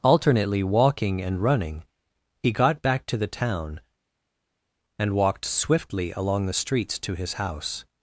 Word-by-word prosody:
Alternately 105 -12 +4
walking 105 -2 +2
and 95 +1 -3
running, 90 - 0 0.6
he 125 - +3
got 130 +7 +3
back 130 0 +1
to 120 - -2
the 105 -1 -2
town, 95 -8 -4 1.2
and 105 -1 0
walked 100 0 +1
swiftly 100 - 0
along 100 +1 -1
the 95 - -3
streets 120 +3 0
to 100 - -5
his 90 -1 -5
house. 95 -7 -5
100 Hz, 140 wpm, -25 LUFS, 95-120 Hz, 1.2 s, Alternately